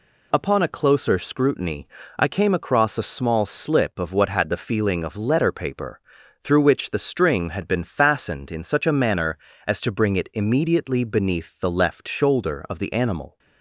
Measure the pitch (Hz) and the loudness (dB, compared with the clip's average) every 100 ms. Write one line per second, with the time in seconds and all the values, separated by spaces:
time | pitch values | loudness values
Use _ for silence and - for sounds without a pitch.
0 | _ _ _ 147 - 202 180 - 143 139 | _ _ _ -2 2 0 0 0 2 2
1 | - 95 - - 131 - 87 73 - - | 2 0 0 -2 -2 0 -4 -6 -10 -20
2 | - - 139 - 208 190 - 123 110 - | -16 -4 -2 2 2 0 2 2 2 0
3 | - - 123 113 101 - - 156 80 - | -2 0 2 2 0 -2 2 2 0 -2
4 | 85 95 101 101 80 87 - 110 104 87 | -2 2 2 0 0 -2 -2 0 0 0
5 | 80 101 113 160 110 - 78 - 65 - | -4 -6 -2 0 0 -2 -8 -8 -12 -12
6 | _ - - _ - 147 143 135 - 101 | _ -20 -20 _ 2 4 6 4 0 -2
7 | - - 180 107 85 92 85 90 87 - | -2 0 2 2 -2 -6 -2 -2 -2 0
8 | 147 143 - 71 69 80 - 147 165 147 | 2 2 -4 -6 -8 -8 -2 -2 0 0
9 | 117 92 80 78 - - - 104 123 95 | 2 0 -2 -4 -16 -10 -4 -2 -2 0
10 | 107 95 - 110 104 127 160 170 - 127 | 2 2 -2 -2 0 0 2 0 0 -2
11 | 117 107 95 85 - - 92 87 85 - | 0 0 0 -2 -4 -6 -2 2 0 0
12 | - - 143 131 85 71 - 85 98 117 | -10 0 2 2 -2 -6 -8 -8 -4 -2
13 | 123 85 65 _ _ _ | -2 -2 -8 _ _ _